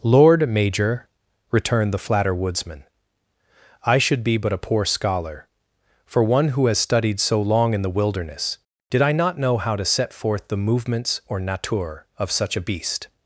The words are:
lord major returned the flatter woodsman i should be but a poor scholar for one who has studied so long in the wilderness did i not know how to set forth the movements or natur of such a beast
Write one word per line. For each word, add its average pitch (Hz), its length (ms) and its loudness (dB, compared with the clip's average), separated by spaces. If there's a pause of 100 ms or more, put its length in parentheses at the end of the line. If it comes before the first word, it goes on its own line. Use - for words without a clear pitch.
lord 151 460 6
major 107 580 0 (440)
returned 110 420 2
the 95 60 -2
flatter 101 340 0
woodsman 87 520 -6 (960)
i 120 160 4
should 127 240 0
be 113 140 2
but 101 160 -2
a 95 40 -4
poor 107 280 -2
scholar 85 640 -4 (580)
for - 180 2
one 131 260 2
who 135 160 0
has 113 120 2
studied 110 420 0
so 110 220 0
long 113 320 2
in 101 100 -2
the 95 60 -2
wilderness 95 680 -4 (320)
did 123 120 2
i 143 100 4
not 170 260 0
know 127 200 0
how 107 180 -2
to 98 100 -4
set - 260 -2
forth 107 380 -4
the 104 80 -2
movements 117 680 -2
or 101 120 -6
natur 92 680 -6 (120)
of 101 140 -4
such - 260 -2
a 101 40 -2
beast - 460 -8 (180)